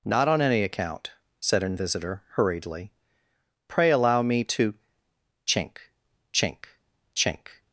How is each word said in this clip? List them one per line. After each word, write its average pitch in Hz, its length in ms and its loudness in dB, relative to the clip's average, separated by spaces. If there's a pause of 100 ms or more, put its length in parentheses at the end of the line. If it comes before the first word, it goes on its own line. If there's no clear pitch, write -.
'Not 117 240 2
on 156 140 2
any 123 220 4
account,' 87 480 -6 (280)
said 98 240 0
an 95 120 -2
visitor, 92 580 -6
hurriedly. 87 600 -2 (760)
'Pray 170 240 2
allow 120 300 4
me 120 220 0
to' 110 320 0 (720)
chink, - 320 -2 (560)
chink, - 320 -2 (500)
chink. - 460 -6 (120)